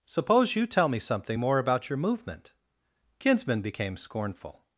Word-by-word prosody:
Suppose 220 +7 +3
you 230 +2 +1
tell 180 -7 +3
me 120 -4 -2
something 110 +2 -3
more 130 +3 +2
about 125 -1 0
your 140 - -3
movement?" 225 - -4 0.7
Kinsman 220 - +2
became 100 -2 -5
scornful. 105 -4 -9
130 Hz, 150 wpm, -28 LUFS, -, 0.7 s, Suppose